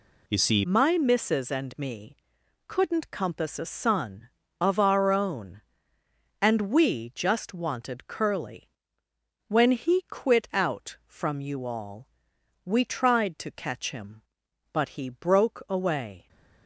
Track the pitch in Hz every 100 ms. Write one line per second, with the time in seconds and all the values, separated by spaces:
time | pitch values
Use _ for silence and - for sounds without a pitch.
0 | _ _ _ 101 - 107 101 202 294 349
1 | 262 247 - 143 127 135 135 - 139 110
2 | 110 - _ _ _ _ - - 381 330
3 | - - 185 - 156 - 170 - 240 196
4 | 117 98 113 _ _ _ 185 190 196 196
5 | 196 196 202 135 98 95 _ _ _ _
6 | _ _ _ _ 208 220 196 277 302 127
7 | 117 - 180 226 - 175 165 120 127 127
8 | - - 214 196 110 113 _ _ _ _
9 | _ _ _ _ _ 214 240 247 - 370
10 | _ - 277 233 - 196 165 107 - -
11 | _ - 160 143 139 139 123 117 101 104
12 | - _ _ _ _ _ - 226 247 -
13 | 254 240 208 156 151 - 151 123 - 120
14 | 101 110 _ _ _ _ _ 160 139 -
15 | 131 123 170 196 220 - - 190 185 147
16 | 113 92 _ _ _ _